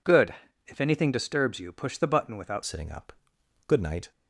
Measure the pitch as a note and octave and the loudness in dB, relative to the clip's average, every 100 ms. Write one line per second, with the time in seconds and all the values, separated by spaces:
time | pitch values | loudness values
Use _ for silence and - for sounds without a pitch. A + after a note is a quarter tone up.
0 | - E3 A2 - _ _ - - C#3+ D3+ | 8 6 6 -2 _ _ -20 -4 0 2
1 | D3+ B2 - D3 C3 F#2+ F2+ - - - | 2 0 -2 0 0 -2 -14 -10 -10 -2
2 | D#3+ D3+ - G#2+ F2+ G2+ - - D#2 D#2+ | 0 0 -2 -12 -8 -8 -6 -8 -10 -12
3 | - - _ _ _ _ - D3 D#2+ E2+ | -16 -20 _ _ _ _ 0 2 2 -4
4 | - _ | -8 _